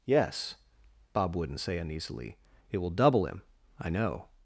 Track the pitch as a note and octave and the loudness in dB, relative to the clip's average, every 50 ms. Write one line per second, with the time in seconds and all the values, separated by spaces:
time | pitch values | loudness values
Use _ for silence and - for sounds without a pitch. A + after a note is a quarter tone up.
0 | _ - C3 D3+ A2 C2+ - - - - - _ _ _ _ _ - - _ _ | _ 4 4 4 4 2 -4 -8 -10 -10 -12 _ _ _ _ _ -20 -20 _ _
1 | - _ _ G#2 F#2+ F2 E2+ F2+ E2 C#2 C#2 - - - F2+ F2 E2+ D#2 D#2 D#2+ | -20 _ _ 0 0 2 0 -2 -2 -2 -4 -6 -4 -4 -4 -4 -4 -6 -6 -8
2 | - - - A1+ B1 - - _ _ _ - - _ _ - F#2+ F2+ F2 E2+ - | -8 -8 -10 -10 -10 -12 -14 _ _ _ -20 -20 _ _ -4 -2 -2 -2 2 6
3 | B2+ D3 B2+ G#2+ F2+ B1 - F#2+ - - - _ _ _ - - - E2 E2 G2 | 6 6 6 6 2 0 -4 -10 -16 -18 -20 _ _ _ -14 -8 -4 -2 0 0
4 | A2+ F#2+ C2 - - - - - - | 0 0 -2 -6 -10 -16 -20 -20 -20